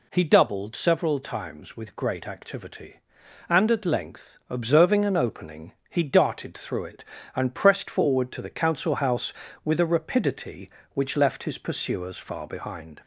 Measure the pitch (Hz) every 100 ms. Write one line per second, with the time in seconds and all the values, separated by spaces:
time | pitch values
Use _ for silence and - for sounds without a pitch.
0 | _ 180 160 196 131 98 104 - - 165
1 | 165 143 - 113 87 76 78 - 110 -
2 | 120 90 101 95 - 123 95 - 78 -
3 | _ _ - - - 175 214 226 180 113
4 | 80 - - - _ 127 110 147 175 208
5 | 208 185 120 - 82 78 80 _ _ -
6 | 147 180 135 - - - - 117 87 -
7 | - - - - 131 - 196 185 - -
8 | 156 131 127 - 98 - 165 156 170 135
9 | 135 120 - - - - - 156 165 165
10 | - 254 165 - - 82 95 - _ -
11 | 135 143 139 - - - - 147 - 101
12 | 90 87 - 85 76 92 107 90 78 -